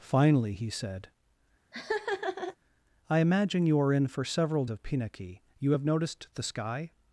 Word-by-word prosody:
Finally 135 -6 +5
he 115 +3 -6
said: 95 -2 -7 2.0
"I 160 - +5
imagine 180 +1 +3
you 155 -2 +5
are 140 -1 +4
in 140 -1 +3
for 130 +1 -5
several 155 -1 +1
of 110 -3 -9
Pinaki. 105 -8 -6 0.2
You 140 +1 +1
have 145 -2 +3
noticed 160 +1 -1
the 125 - -7
sky? 125 +9 -5
140 Hz, 145 wpm, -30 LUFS, 115-155 Hz, 2.0 s, Finally